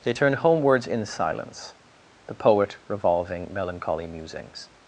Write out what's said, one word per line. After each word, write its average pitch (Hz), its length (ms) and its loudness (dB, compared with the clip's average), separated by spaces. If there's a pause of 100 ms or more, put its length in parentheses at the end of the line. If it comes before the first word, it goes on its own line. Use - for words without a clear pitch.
They 123 100 0
turn 139 240 4
homewards 139 520 4
in 107 180 -2
silence, - 680 -6 (540)
the - 80 -10
poet 101 420 4 (100)
revolving 90 680 0
melancholy 90 540 -4
musings. 80 640 -12 (180)